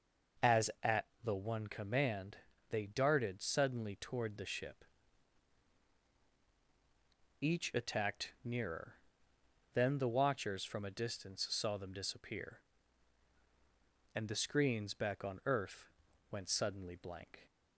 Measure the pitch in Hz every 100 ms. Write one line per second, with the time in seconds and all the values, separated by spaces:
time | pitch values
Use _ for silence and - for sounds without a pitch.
0 | _ _ _ - 123 113 110 - 117 107
1 | - _ 113 98 101 110 104 - 101 123
2 | 139 101 98 - - _ _ 113 104 117
3 | 139 151 107 95 - - 139 120 110 101
4 | - 127 113 101 95 - 76 - - _
5 | _ _ _ _ _ _ _ _ _ _
6 | _ _ _ _ _ _ _ _ _ _
7 | _ _ _ _ 147 170 - 123 - 110
8 | 101 - - - 120 120 101 82 - -
9 | - _ _ _ _ _ _ - 127 143
10 | 127 120 139 135 104 95 - 107 101 98
11 | 117 - 98 98 - - 110 101 95 95
12 | 92 - - 101 - - _ _ _ _
13 | _ _ _ _ _ _ _ _ _ _
14 | _ 110 107 107 - 147 143 113 101 -
15 | 107 98 98 95 139 123 92 - - _
16 | _ _ _ 104 92 - 110 98 90 87
17 | 90 85 - - - _ _